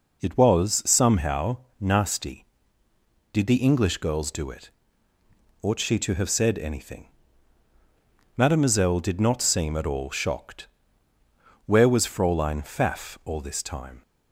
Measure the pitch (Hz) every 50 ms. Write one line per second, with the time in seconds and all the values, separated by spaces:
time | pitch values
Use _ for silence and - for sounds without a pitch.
0 | _ _ _ _ - 92 - - 127 120 95 85 90 107 - - - - - -
1 | 131 117 113 87 73 73 71 71 78 107 123 - _ _ _ _ 104 95 98 104
2 | 101 - - - - 71 65 - _ _ _ _ _ _ _ _ _ _ _ _
3 | _ _ _ _ _ _ - 107 98 104 120 - 123 131 147 131 110 87 - -
4 | - 82 76 78 76 73 - - 73 65 62 - - - _ _ _ _ _ _
5 | _ _ _ _ _ _ _ _ _ _ _ _ - 98 117 - - - 117 101
6 | - - 98 82 98 87 - - 110 113 107 - - 78 76 69 - - - -
7 | - _ _ _ _ _ _ _ _ _ _ _ _ _ _ _ _ _ _ _
8 | _ _ _ _ _ _ _ - 123 143 165 160 143 131 110 107 92 90 87 90
9 | 85 101 90 92 107 113 127 131 - - - 101 80 76 78 78 78 78 69 67
10 | 67 69 - - - - 65 - _ - - - - _ _ _ _ _ _ _
11 | _ _ _ _ _ _ _ _ _ - _ _ _ - 101 110 120 120 123 117
12 | - - - - 95 87 87 80 76 76 76 76 73 - - - 135 85 - -
13 | - - - - _ - 80 76 69 71 - - - - - 69 64 65 62 62
14 | _ _ _ _ _ _